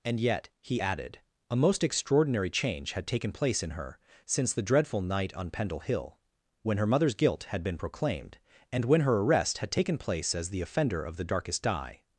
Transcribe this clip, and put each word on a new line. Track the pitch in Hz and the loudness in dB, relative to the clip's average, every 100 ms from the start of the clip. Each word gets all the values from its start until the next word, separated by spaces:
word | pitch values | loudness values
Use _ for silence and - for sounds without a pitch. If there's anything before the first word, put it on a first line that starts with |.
And | 120 117 | -2 0
yet, | 117 104 - _ | 2 0 -4 _
he | - 117 | -4 -2
added, | 98 87 62 - _ _ _ | 0 -2 -6 -12 _ _ _
a | 123 | 2
most | 160 196 | 2 4
extraordinary | 160 - - 139 151 113 92 | 0 -2 2 4 4 0 0
change | - 131 73 69 | -2 -2 -4 -6
had | - 92 | -8 -4
taken | 120 113 | -2 -2
place | - 139 107 | -2 -2 0
in | 82 | -4
her | 78 67 - _ - - | -6 -8 -12 _ -20 -4
since | - 123 | -2 0
the | - | -2
dreadful | 98 135 147 107 | 4 2 4 -2
night | 92 98 95 | 0 0 -2
on | - 90 | -4 -6
Pendle | - 104 78 | -4 -4 -4
Hill, | - 107 67 _ _ _ _ _ | -2 -4 -4 _ _ _ _ _
when | 110 104 | -2 2
her | 107 | 4
mother's | 131 160 110 | 4 4 4
guilt | 147 85 - | 2 2 -6
had | 92 | -4
been | 92 | -4
proclaimed, | 85 85 - 151 78 - - _ _ _ | -4 -8 -2 -2 -2 -8 -20 _ _ _
and | 127 | -4
when | 120 160 | 4 4
her | 139 107 | 6 4
arrest | 110 143 - - | 6 4 2 -4
had | - | -2
taken | - 190 156 | -2 0 -2
place | - 85 80 | -2 -2 -2
as | 87 87 | -4 -4
the | 98 | -4
offender | 85 - 143 85 | -2 0 0 0
of | 76 85 | -4 -6
the | |
darkest | 87 92 - 85 | -2 -2 -2 -2
dye. | 120 85 64 - _ | -2 -2 -6 -14 _